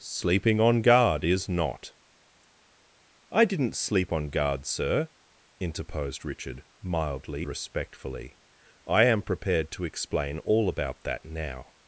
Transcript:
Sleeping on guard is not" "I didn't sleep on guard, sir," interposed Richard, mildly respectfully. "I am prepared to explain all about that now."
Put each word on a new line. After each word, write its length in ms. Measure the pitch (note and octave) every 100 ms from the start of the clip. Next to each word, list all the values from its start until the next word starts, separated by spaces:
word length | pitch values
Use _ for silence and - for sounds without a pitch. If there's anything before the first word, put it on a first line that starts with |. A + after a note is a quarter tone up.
Sleeping 560 | - - F2+ F#2+ A2+ G#2+
on 220 | A2+ A#2+
guard 420 | A#2 B2 A#2 D#2
is 240 | E2 F#2 -
not" 460 | F2 D#2 - - _ _ _ _ _ _ _ _ _ _ _ _ _ _
"I 160 | G3+
didn't 300 | A3+ F3 B2
sleep 360 | - - G2 F#2
on 200 | D#2+ D2+
guard, 340 | D2+ C#2+ C#2
sir," 440 | C#2 - C#2+ G#2+ D#3+ _ _ _ _ _
interposed 680 | F2 - D#2+ D#2 C#2 C2
Richard, 380 | D2+ C#2 C#2 B1+ - _
mildly 680 | F#2 E2+ D#2 C#2 D2 D2
respectfully. 960 | C#2+ C2+ - D2 C#2+ - D2 B1+ A#1+ _ _ _ _ _ -
"I 180 | F#2
am 160 | B2 A2
prepared 500 | - F2+ G2 E2+ D#2
to 120 | -
explain 540 | E2+ - - D#2+ C#2+ D2+
all 320 | - A2 G2+
about 320 | D#2 C#2 C2
that 240 | C#2 B1+ D#2+
now." 480 | D#2+ D2+ C2 - _